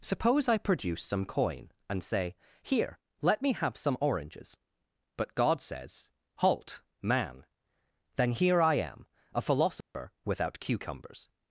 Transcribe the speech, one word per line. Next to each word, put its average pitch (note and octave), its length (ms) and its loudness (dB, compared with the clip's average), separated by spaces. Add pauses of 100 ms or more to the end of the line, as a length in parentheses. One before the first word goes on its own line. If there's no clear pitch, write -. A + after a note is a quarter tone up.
Suppose B3+ 480 2
I A3+ 80 4
produce F#2+ 460 0
some G2 220 0
coin D2+ 460 -2 (180)
and G2 140 -2
say, F#2 320 -2 (280)
'Here, - 340 0 (240)
let F#3+ 200 2
me C4+ 120 0
have C#3+ 240 -2
some C3+ 240 0
oranges,' E2+ 560 -4 (580)
but - 200 -4
God C3 260 2
says, - 480 -8 (280)
'Halt, - 440 2 (200)
man!' G2+ 440 -2 (720)
Then B2 160 2
here F3+ 300 4
I D#3+ 140 4
am, D#2+ 300 -4 (280)
a - 80 0
philosopher - 680 0 (140)
without F2+ 340 -2
cucumbers." - 720 -6 (180)